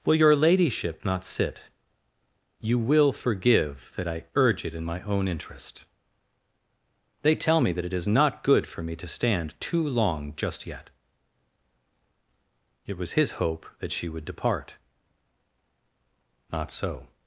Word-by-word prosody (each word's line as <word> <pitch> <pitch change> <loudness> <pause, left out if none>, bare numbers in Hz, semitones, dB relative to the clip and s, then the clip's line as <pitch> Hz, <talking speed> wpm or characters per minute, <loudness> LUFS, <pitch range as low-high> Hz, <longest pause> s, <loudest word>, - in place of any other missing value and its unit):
"Will 155 - +4
your 155 -1 +7
ladyship 155 - +2
not 95 -2 -1
sit? - - -2 0.9
You 120 +2 0
will 145 +4 +4
forgive 95 - +1
that 90 - -4
I 80 -1 -5
urge - - +3
it 80 - -5
in 80 0 -6
my 85 +2 -5
own 100 -2 -1
interest. 85 -4 -8 1.4
They 155 +1 +5
tell 160 +1 +3
me 90 - +2
that 90 +1 -4
it 90 - -6
is 90 -2 -2
not 130 +7 +3
good 140 - +5
for - - -9
me 80 0 -5
to 85 +2 -10
stand 90 -6 -1
too 170 -2 0
long 90 - -1
just - - -3
yet." - - -11 2.0
It 100 - -6
was 90 -1 -4
his 155 -1 +2
hope 80 0 -3
that - - -5
she 85 - -2
would 80 -1 -8
depart. - - -3 1.8
Not - - -4
so. - - -5
95 Hz, 145 wpm, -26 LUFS, -, 2.0 s, your